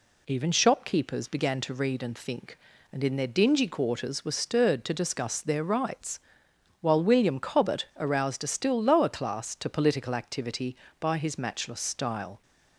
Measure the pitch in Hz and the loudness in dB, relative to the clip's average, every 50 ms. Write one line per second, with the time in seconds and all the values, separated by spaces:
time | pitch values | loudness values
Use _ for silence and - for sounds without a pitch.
0 | _ _ _ _ _ - 135 123 135 170 170 - - 233 254 - - - - 160 | _ _ _ _ _ -4 -4 -2 0 0 2 6 6 6 6 4 0 0 0 0
1 | 127 - 135 120 117 - - 139 151 139 135 131 123 - 131 127 139 135 131 123 | 0 0 -4 -6 -4 -4 -4 -2 0 0 0 -2 -4 -6 -4 -2 -2 -2 -2 -2
2 | 127 120 117 - - - 123 - - - - _ _ - - - _ _ - 135 | -4 -6 -8 -8 -6 -8 -8 -8 -10 -16 -20 _ _ -20 -20 -20 _ _ -4 -2
3 | 135 135 131 135 135 123 117 180 202 254 302 277 262 175 - - 135 117 120 117 | 0 0 0 0 -2 0 4 4 6 6 6 4 2 0 0 -2 0 0 0 -2
4 | - 123 139 - - 156 - - - - - 240 247 208 147 120 - - 170 160 | -4 -6 -6 -6 -6 -6 -4 -4 -4 0 2 4 4 4 2 0 -2 -6 -4 -2
5 | 180 170 - - 127 - - - - 151 147 151 156 175 214 247 262 214 - _ | -2 -4 -2 -4 -4 -4 -4 -4 -2 -2 -2 -2 0 -2 -2 -2 -2 -4 -6 _
6 | - - - - _ _ _ _ _ _ _ _ _ _ _ _ - 160 156 156 | -10 -12 -12 -12 _ _ _ _ _ _ _ _ _ _ _ _ 2 4 4 4
7 | 170 196 247 254 226 175 135 135 - - - 302 226 - - - - - _ - | 6 6 4 6 6 2 0 0 -6 2 2 2 4 4 0 -4 -6 -10 _ -4
8 | 156 139 143 139 135 135 127 - - 147 - - - 269 262 233 214 247 302 339 | -2 0 0 0 0 -2 -4 -4 -6 -6 -4 -2 0 0 0 2 4 4 4 6
9 | 254 147 - - 135 110 101 110 - - - _ - - - - 147 151 143 139 | 4 2 0 -4 -4 -4 -4 -6 -6 -10 -12 _ -8 -4 -2 4 4 4 4 2
10 | 127 127 123 120 - _ - - 120 120 - - 131 123 123 - - - _ _ | -4 -4 -4 -4 -6 _ -8 -6 -6 -6 -6 -4 -6 -6 -6 -10 -20 -20 _ _
11 | - 160 160 156 147 160 139 - 127 110 - - - - 117 - - - - - | -2 -2 0 0 -2 -4 -4 -2 -4 -4 -4 -4 -8 -8 -8 -6 -6 -6 -4 -4
12 | 139 120 113 107 95 90 98 - _ _ _ _ _ _ _ | -4 -4 -4 -4 -8 -10 -12 -18 _ _ _ _ _ _ _